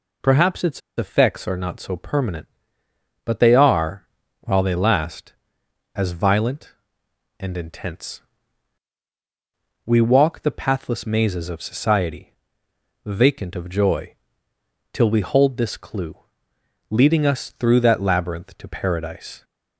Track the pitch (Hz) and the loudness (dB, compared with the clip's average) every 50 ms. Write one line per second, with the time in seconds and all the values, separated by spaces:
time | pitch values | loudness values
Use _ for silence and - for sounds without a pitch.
0 | _ _ _ _ - 135 135 139 170 190 185 - - 170 - - _ _ _ - | _ _ _ _ 2 2 4 4 2 0 0 -2 -4 -4 -4 -6 _ _ _ -8
1 | 110 - _ 143 131 110 - - - - 92 92 92 90 - - - - 92 85 | -8 -2 _ 4 4 4 2 -4 -6 -4 -4 -2 -4 -6 -6 -8 -8 -8 -8 -8
2 | - - - 147 131 104 87 85 - _ _ _ _ _ _ _ _ _ _ _ | -6 -4 -2 -2 -2 -2 -4 -8 -10 _ _ _ _ _ _ _ _ _ _ _
3 | _ _ _ _ _ - 113 - 123 117 120 131 143 139 101 82 80 80 95 98 | _ _ _ _ _ -6 0 4 6 6 6 6 6 6 4 2 0 -2 -4 -10
4 | _ _ _ _ _ _ _ _ _ - 98 95 95 95 90 87 92 110 107 82 | _ _ _ _ _ _ _ _ _ 0 0 0 2 0 0 0 2 2 2 0
5 | 78 76 - - _ - _ _ _ _ _ _ _ _ _ _ _ _ _ - | -2 -4 -8 -14 _ -20 _ _ _ _ _ _ _ _ _ _ _ _ _ -4
6 | 95 90 87 85 107 98 98 107 113 120 139 151 - - _ _ _ _ _ _ | -4 -4 -2 0 0 2 2 2 0 -2 -4 -8 -14 -20 _ _ _ _ _ _
7 | _ _ _ _ _ _ _ _ 95 95 90 90 82 80 - - - 90 85 _ | _ _ _ _ _ _ _ _ -10 -8 -6 -6 -8 -8 -12 -10 -10 -10 -10 _
8 | - - - - _ _ _ _ _ _ _ _ _ _ _ _ _ _ _ _ | -14 -16 -16 -16 _ _ _ _ _ _ _ _ _ _ _ _ _ _ _ _
9 | _ _ _ _ _ _ _ _ _ _ _ _ _ _ _ _ _ 113 117 117 | _ _ _ _ _ _ _ _ _ _ _ _ _ _ _ _ _ 2 2 4
10 | 117 117 123 131 147 165 - - _ 147 - - - 135 135 131 - - 120 - | 4 6 6 4 4 2 0 -4 _ -6 -6 -2 -2 -2 -2 -2 -2 -6 -6 -6
11 | - 110 107 110 113 107 90 87 82 85 87 82 - - - - - 113 107 101 | -4 -4 0 0 0 0 -2 -4 -6 -6 -8 -10 -12 -14 -12 -6 0 0 2 2
12 | 90 82 78 80 - _ _ _ _ _ _ _ _ _ _ _ _ _ _ _ | 0 -2 -6 -10 -16 _ _ _ _ _ _ _ _ _ _ _ _ _ _ _
13 | _ 107 101 95 123 143 135 - 101 90 - 92 87 87 90 101 101 95 92 78 | _ -8 0 2 2 2 2 0 -10 -8 -8 -8 -10 -6 -2 0 0 2 0 -2
14 | - - _ _ _ _ _ _ _ _ _ _ _ _ _ _ _ _ - - | -6 -12 _ _ _ _ _ _ _ _ _ _ _ _ _ _ _ _ -2 0
15 | 120 107 107 110 98 - - 135 139 139 127 113 120 - - - - - - 101 | 0 2 2 0 0 2 2 2 2 2 0 -4 -4 -4 -6 -14 -14 -10 -8 -8
16 | 87 80 80 _ _ _ _ _ _ _ _ _ _ _ _ _ _ _ 107 110 | -8 -8 -10 _ _ _ _ _ _ _ _ _ _ _ _ _ _ _ 2 2
17 | 131 151 160 156 151 143 139 - - - _ _ - 117 120 123 117 117 113 - | 4 4 4 2 0 0 -2 -2 -8 -16 _ _ 2 2 2 4 4 2 2 2
18 | 98 98 90 90 87 87 85 85 90 - - - - - - - - 95 87 82 | 0 0 0 0 -2 -4 -8 -8 -10 -14 -18 -18 -14 -14 -10 -4 -2 -2 -2 -2
19 | 80 80 82 - - - - - _ _ _ _ _ _ _ | -4 -8 -12 -14 -16 -20 -20 -20 _ _ _ _ _ _ _